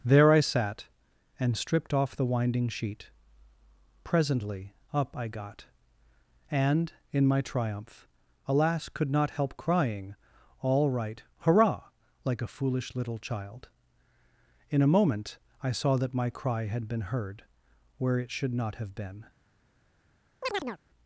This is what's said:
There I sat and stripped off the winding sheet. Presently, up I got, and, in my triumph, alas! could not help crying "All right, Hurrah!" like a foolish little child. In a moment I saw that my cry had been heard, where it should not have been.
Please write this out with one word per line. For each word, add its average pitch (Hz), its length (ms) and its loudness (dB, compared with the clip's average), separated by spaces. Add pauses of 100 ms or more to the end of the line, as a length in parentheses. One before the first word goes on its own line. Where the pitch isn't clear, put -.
There 143 280 8
I 156 80 8
sat 110 460 -2 (540)
and 123 160 0
stripped - 380 -2
off 139 220 0
the 131 100 0
winding 120 440 0
sheet. - 420 -8 (920)
Presently, 104 720 -2 (180)
up 143 240 -2
I 123 120 -6
got, 104 380 -12 (840)
and, 147 420 0 (200)
in 139 160 4
my 135 140 2
triumph, 110 680 -6 (400)
alas! 156 420 0
could 143 220 -4
not 147 200 2
help - 260 -4
crying 107 580 -2 (460)
"All 135 280 2
right, 113 320 -4 (180)
Hurrah!" 170 520 4 (340)
like 123 160 0
a - 140 -6
foolish 127 400 -2
little 117 240 -4
child. 104 520 -10 (1000)
In 143 120 4
a 143 120 6
moment 143 440 2 (260)
I 131 80 0
saw 135 240 0
that 127 180 -2
my 123 160 0
cry 113 360 -4
had 110 200 -4
been 113 240 -4
heard, 104 320 -4 (540)
where 127 240 0
it 123 100 -10
should 127 240 -4
not 117 220 -2
have 101 180 -8
been. 104 300 -10 (1800)